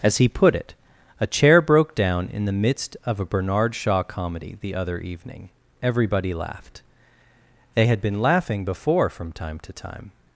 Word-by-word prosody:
As 105 0 +4
he 125 - +6
put - - +4
it: - - -8 0.5
A - - -1
chair 155 +4 +7
broke 155 -1 +4
down 90 -3 -1
in 105 0 -5
the 100 - -2
midst 110 +7 -2
of 115 -4 -3
a 95 - -3
Bernard 100 +5 -1
Shaw 95 -5 0
comedy 85 0 -9
the 100 -2 -7
other 90 -2 -5
evening. 90 -1 -13 0.3
Everybody 105 -7 0
laughed. 65 -7 -11 0.9
They 110 - +5
had 115 -3 +1
been 105 -2 -3
laughing 125 - +1
before 150 - 0
from 80 -1 -12
time 80 0 -10
to 85 - -17
time. - - -14
100 Hz, 175 wpm, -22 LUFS, 90-120 Hz, 0.9 s, chair